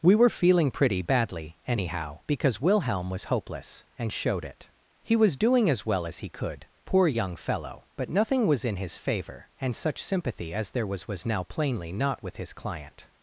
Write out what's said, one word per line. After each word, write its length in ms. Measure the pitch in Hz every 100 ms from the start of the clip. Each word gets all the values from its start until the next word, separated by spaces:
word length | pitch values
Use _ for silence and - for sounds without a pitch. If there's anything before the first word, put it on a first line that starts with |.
We 120 | 165
were 160 | 214 240
feeling 400 | - 175 180 147
pretty 320 | - 135 92
badly, 560 | 87 131 117 87 80 - -
anyhow, 540 | 113 90 87 76 73
because 360 | - 147 139 107
Wilhelm 480 | 147 208 127 95 90
was 160 | 92
hopeless, 580 | - 120 - 78 - - _ -
and 160 | 117
showed 320 | - 127 95
it. 240 | 76 - - _ _ _
He 140 | - 226
was 180 | 214
doing 340 | 131 226 254 202
as 160 | 120
well 220 | - 95 85
as 120 | -
he 100 | 92
could, 380 | - 87 73 - _
poor 240 | - 185 180
young 260 | 117 95
fellow, 480 | 87 - 98 69 - _ -
but 120 | 127
nothing 380 | 160 214 262 208
was 160 | 131
in 140 | 123 95
his 200 | 92 -
favor, 520 | - 107 - 65 - _
and 160 | 131
such 260 | 120 160 -
sympathy 520 | - 185 135 - 82
as 180 | 90 107
there 160 | 123 104
was 220 | 98 -
was 160 | 95
now 180 | 117 101
plainly 480 | 90 - 147 117 85
not 320 | 95 139 120
with 140 | 95 -
his 160 | 90
client. 560 | - 110 85 73 - - _